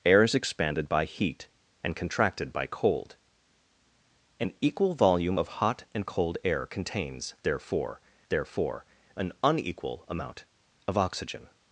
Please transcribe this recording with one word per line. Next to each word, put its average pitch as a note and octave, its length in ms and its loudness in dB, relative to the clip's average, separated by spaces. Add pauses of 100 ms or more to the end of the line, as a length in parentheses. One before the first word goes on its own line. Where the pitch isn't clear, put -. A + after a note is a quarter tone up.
Air F#2+ 200 8
is A2+ 100 4
expanded D2+ 560 -2
by D#2+ 160 2
heat, - 420 -4 (360)
and - 120 -4
contracted F2+ 560 -2
by C2+ 140 -4
cold - 500 -2 (1200)
an - 200 -4
equal F3 360 0
volume F2+ 420 4
of - 240 -2
hot A2 240 0 (100)
and G#2 120 -4
cold E2+ 400 -2
air D2+ 200 0
contains, D2+ 760 -6
therefore C#2+ 580 -2 (280)
therefore, D2+ 560 -2 (300)
an F#2 160 -4 (100)
unequal F2+ 680 -2
amount D2+ 340 -8 (420)
of F#2+ 120 -2
oxygen. - 500 -2 (240)